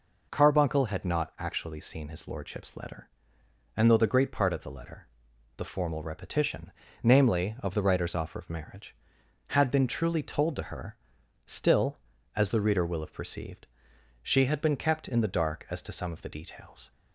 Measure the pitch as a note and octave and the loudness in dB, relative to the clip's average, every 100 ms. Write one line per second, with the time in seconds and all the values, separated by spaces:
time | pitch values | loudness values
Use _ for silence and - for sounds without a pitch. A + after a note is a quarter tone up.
0 | _ _ _ - D3 D3 C#3+ C#3+ B2 G2 | _ _ _ 4 6 6 4 2 0 -2
1 | F2+ E2+ D#2+ - E2+ - E2 D#2 - E2 | 0 0 -2 -6 -6 -6 -6 -6 -6 -6
2 | D2+ D#2 - D#2 D2 - - - - - | -6 -8 -6 -8 -8 -10 -10 -10 -10 -12
3 | - _ _ _ _ _ _ - A#2 A2 | -16 _ _ _ _ _ _ 2 6 6
4 | A2 C3 C3+ - F#2+ E2+ - C2+ - - | 4 2 0 0 0 0 -6 -10 -12 -16
5 | - _ _ _ _ - - - F2 D#2+ | -18 _ _ _ _ -8 -6 -2 -2 -2
6 | D#2+ D#2+ - - D3 - - _ - - | -6 -8 -4 -2 -2 -6 -14 _ -20 -2
7 | A#2 C3 C3 F2 F#2+ A2 G2 G#2 F#2+ F#2 | 6 6 6 2 0 -2 -2 0 2 2
8 | F2 E2+ D#2+ E2+ - E2 D2+ G2 - _ | 2 -2 -4 -8 -8 -8 -8 -16 -18 _
9 | _ _ _ _ _ C#3+ C3+ C3+ B2+ - | _ _ _ _ _ 0 2 2 2 0
10 | E3 E3 - - D#3 C#3 D#2 D2 G2+ - | -2 -2 -2 0 0 -2 -6 -8 -10 -14
11 | _ _ _ _ - - F3 B2 B2 - | _ _ _ _ -2 2 4 4 2 -4
12 | _ _ _ - G#2 A2+ G#2 G2 E2+ E2 | _ _ _ -2 2 2 2 2 2 -2
13 | D#2 - - - - F2+ - _ _ _ | -6 -6 -4 -4 -8 -14 -20 _ _ _
14 | _ _ - C3+ C3 D3 D#3+ C#3+ - D#3 | _ _ 0 2 2 2 0 0 0 -2
15 | - A#2+ G#2+ F#2 D#2 D#2+ - F2 - - | 0 0 2 0 0 -2 -6 -6 -2 -2
16 | F2 E2 D#2+ D#2+ - - - - - _ | -2 -6 -8 -10 -12 -14 -18 -18 -20 _
17 | _ | _